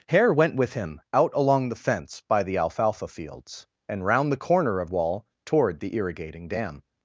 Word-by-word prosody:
Hare 195 +8 +6
went 160 -1 +4
with 125 -1 0
him 80 - -7
out - - +5
along 135 -2 +3
the 115 - -5
fence - - -4
by 105 -2 +3
the 95 0 -3
alfalfa 110 +6 -1
fields, - - -14 0.2
and 100 -3 -6
round 135 +8 +3
the 140 - 0
corner 165 - +2
of 90 -1 -6
wall 90 +1 -2 0.2
toward - - +2
the - - -7
irrigating 85 -1 -6
dam. 85 - -6
110 Hz, 185 wpm, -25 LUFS, 90-135 Hz, 0.2 s, Hare